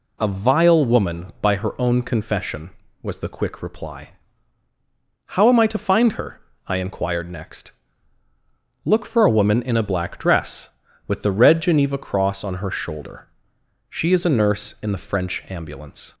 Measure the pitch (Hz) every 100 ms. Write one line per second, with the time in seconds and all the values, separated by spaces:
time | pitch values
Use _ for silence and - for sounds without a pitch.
0 | _ _ 107 95 110 147 170 165 127 117
1 | 92 82 85 - 104 98 110 - 123 123
2 | 123 113 - 98 - 78 85 - _ _
3 | 104 - - - 98 - 87 - 78 69
4 | 73 _ _ _ _ _ _ _ _ _
5 | _ _ _ - 220 247 220 196 - 196
6 | 240 - 71 - _ _ - 92 92 -
7 | 87 85 85 85 78 - - _ _ _
8 | _ _ _ _ _ _ _ _ 147 220
9 | - 233 196 110 101 110 127 117 104 90
10 | 87 - 175 131 - - - _ _ _
11 | - 101 104 95 127 165 175 156 139 139
12 | - 98 98 98 101 92 95 - - 78
13 | 55 50 - _ _ _ _ _ _ -
14 | 170 180 175 123 104 104 - - 107 95
15 | - 98 90 - - 90 80 69 73 -
16 | - -